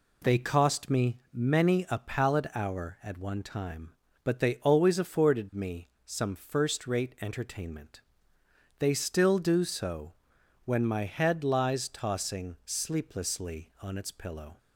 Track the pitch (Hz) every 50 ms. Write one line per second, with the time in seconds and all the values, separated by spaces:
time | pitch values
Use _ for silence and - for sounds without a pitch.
0 | _ _ _ _ - 131 120 120 123 - - 147 143 143 - - - - 135 127
1 | 123 123 120 - _ _ - 123 120 131 147 160 170 175 185 180 180 - 120 -
2 | _ - - - 135 139 143 151 151 - - 117 104 98 95 92 85 85 90 _
3 | - 107 98 90 92 98 98 101 98 - - 107 95 90 80 80 82 82 _ _
4 | _ _ _ _ _ 123 123 127 127 120 120 - - 143 147 151 170 185 175 185
5 | 170 - - 160 156 151 135 117 104 95 - 101 98 92 87 85 85 _ _ _
6 | _ - - - 120 101 95 - - - - 147 147 151 - - - 120 123 120
7 | 127 123 - - 104 101 - 127 113 - - 98 87 82 78 76 73 - - -
8 | _ _ _ _ _ _ _ _ _ _ _ _ _ _ _ _ 143 143 143 -
9 | - - - 185 180 190 190 196 165 170 170 175 180 - - - 107 90 85 78
10 | 76 82 - _ _ _ _ _ _ _ _ _ _ - 123 117 120 113 110 107
11 | 104 95 - - 160 165 170 165 147 135 131 131 127 127 135 131 - - - -
12 | - 107 98 92 - - 104 95 90 90 87 _ _ - - - - - 160 160
13 | - _ - 98 87 - - - 92 87 82 78 76 _ _ _ - 98 95 98
14 | 98 - - - - 92 82 78 76 73 82 _ _ _ _